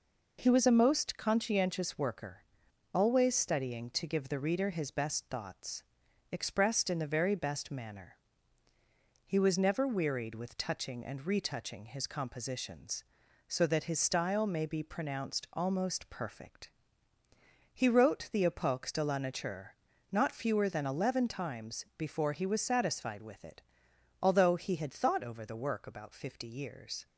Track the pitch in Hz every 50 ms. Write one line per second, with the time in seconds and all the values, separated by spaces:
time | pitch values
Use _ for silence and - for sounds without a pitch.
0 | _ _ _ _ _ _ _ - - 247 240 254 247 247 233 233 233 262 302 -
1 | - - - - - 220 220 226 - - 214 196 185 185 - - 175 - - -
2 | 147 123 110 - - 95 92 - _ _ _ _ _ _ _ _ _ _ - 175
3 | 202 233 247 262 254 254 240 - - - 170 139 131 127 120 117 117 120 - -
4 | - 151 - 156 131 135 151 135 135 156 170 175 196 202 170 165 147 - _ 147
5 | 143 151 - - _ _ - 120 104 95 92 _ - - - - _ _ _ _
6 | _ _ _ _ _ _ - 175 - - - - 196 220 226 - - - 175 165
7 | 156 143 156 156 170 196 208 170 - 143 147 - - - 143 131 117 110 104 98
8 | 90 - - _ _ _ _ _ _ _ _ _ _ _ _ _ _ _ _ _
9 | _ _ _ _ _ _ - 196 190 196 180 185 190 190 196 - 269 277 233 190
10 | 165 147 135 123 113 113 110 110 120 120 - - - - 165 - - - 123 120
11 | - - 139 135 135 170 202 202 - - 147 120 - - 120 - 104 113 - 139
12 | - - - 151 135 120 - 127 113 135 127 - - - 87 73 - - - -
13 | _ _ _ _ _ _ _ _ _ _ - - 175 147 160 156 - - 165 -
14 | - - - 170 170 185 196 214 220 208 175 160 156 156 - 156 151 _ - -
15 | 160 147 139 135 135 - - - - _ - 156 175 190 190 185 185 185 - -
16 | - _ - - 117 104 - - - - _ - - - _ _ _ _ _ _
17 | _ _ _ _ _ _ _ _ _ - _ _ _ _ _ - 254 254 226 247
18 | 247 302 330 - - - - 208 180 170 - - - 147 127 131 - - - 156
19 | 151 147 139 139 135 131 127 - - 123 98 92 95 95 _ _ _ _ _ _
20 | _ _ 190 202 240 - - - - 226 220 208 208 196 175 156 143 139 135 151
21 | 190 240 240 254 247 226 - - 180 156 127 113 110 113 - - - _ _ -
22 | 160 151 - - 151 147 147 151 185 190 214 214 - - 247 247 220 165 - -
23 | - 120 104 101 107 110 98 - - 80 - - _ _ _ _ _ _ _ _
24 | _ _ _ _ - 190 185 196 185 175 175 165 - - 185 143 156 135 - -
25 | - 262 370 370 - 117 113 117 110 98 113 113 123 143 120 101 - 110 107 107
26 | 107 104 - - - 135 - _ - 117 117 131 143 113 - - - - - -
27 | - _ _